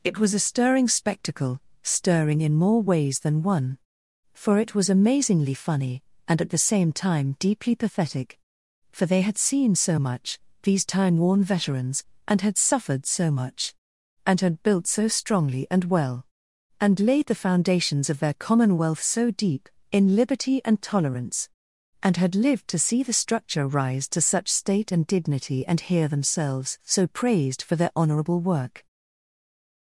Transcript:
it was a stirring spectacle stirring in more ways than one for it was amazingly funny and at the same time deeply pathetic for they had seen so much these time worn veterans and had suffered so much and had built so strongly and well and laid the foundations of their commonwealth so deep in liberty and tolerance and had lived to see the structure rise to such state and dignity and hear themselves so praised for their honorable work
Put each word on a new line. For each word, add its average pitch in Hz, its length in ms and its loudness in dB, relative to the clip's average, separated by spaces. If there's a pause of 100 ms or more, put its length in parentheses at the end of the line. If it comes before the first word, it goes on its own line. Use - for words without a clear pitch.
it 180 140 -2
was 202 160 2
a 208 60 0
stirring 254 480 0
spectacle 143 720 -4 (220)
stirring 156 580 0
in 151 140 2
more 202 260 2
ways 160 380 0
than 156 240 0
one 143 340 -2 (560)
for 202 240 0
it 220 160 -2
was 196 160 0
amazingly 196 640 2
funny 135 480 -4 (260)
and 165 140 2
at 170 80 -4
the - 140 -2
same 185 280 2
time 147 460 -2
deeply 214 380 -2
pathetic 160 640 -4 (520)
for - 140 -2
they 185 160 2
had 208 160 -2
seen 262 380 0
so 160 240 0
much 127 420 -4 (220)
these 196 240 0
time 185 320 2
worn 185 260 2
veterans 135 640 -4 (240)
and 208 100 2
had 202 160 0
suffered 147 500 0
so 170 240 -2
much 131 440 -4 (520)
and 185 140 2
had 175 240 0
built 196 240 2
so 220 220 -2
strongly 143 600 -2
and 180 140 2
well 143 420 -2 (540)
and 202 220 2
laid 269 240 2
the - 180 -4
foundations 180 640 0
of 147 120 -4
their 151 140 0
commonwealth 180 680 2
so 233 280 -2
deep 180 380 -2 (240)
in 196 240 4
liberty 262 480 0
and 220 180 0
tolerance 135 680 -2 (520)
and 185 140 2
had 180 200 0
lived 247 340 0
to 170 80 -4
see 247 260 0
the 247 80 -4
structure 185 560 -2
rise 135 400 -2
to 165 140 -2
such - 260 0
state 202 460 -2
and 165 160 0
dignity 143 580 -2
and 170 240 -2
hear 170 160 2
themselves 143 800 -2
so 185 240 0
praised 170 540 0
for - 120 -2
their 165 220 0
honorable 156 420 0
work 170 460 -4 (1120)